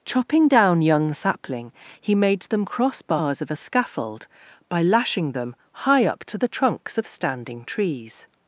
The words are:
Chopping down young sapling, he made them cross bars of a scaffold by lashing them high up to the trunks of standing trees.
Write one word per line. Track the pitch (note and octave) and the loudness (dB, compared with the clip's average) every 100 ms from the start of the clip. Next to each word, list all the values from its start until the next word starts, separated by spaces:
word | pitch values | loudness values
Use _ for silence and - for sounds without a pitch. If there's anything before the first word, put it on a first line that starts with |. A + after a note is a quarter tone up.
Chopping | - B3+ A#3+ D#4 D4+ | -2 -4 2 4 6
down | C4 G3 E3+ | 6 6 4
young | D#3 D3+ D3+ | 4 4 2
sapling, | D3 G3 - - B2 A#2+ _ - - | 0 -4 -4 -6 -8 -8 _ -20 -10
he | - | 0
made | G3+ G3+ G3 | 2 2 0
them | - G#3+ | -2 -2
cross | G3 - C4 - | -2 0 -2 -2
bars | - D#3 D3+ C#3 | -4 0 0 -2
of | C#3+ | -4
a | |
scaffold | D3+ - B3 A#3 - A2+ G#2+ - _ - - _ | -6 -2 -2 -2 -6 -6 -10 -16 _ -20 -20 _
by | F3 | 0
lashing | E3+ A3 A#3+ - D3+ | 4 2 2 -4 -4
them | B2 A#2+ A#2+ _ | -4 -8 -10 _
high | - - C#4 | -6 2 2
up | F#3 - | 2 -2
to | - F#3+ | -10 -4
the | B3 | -4
trunks | - B3+ - - - | 0 -2 -2 -6 -8
of | - | -8
standing | - D3 B2+ A#2+ A#2+ | -6 -6 -4 -8 -12
trees. | B2 - G3 C3+ A2+ - - _ | -8 -4 -2 -4 -10 -20 -20 _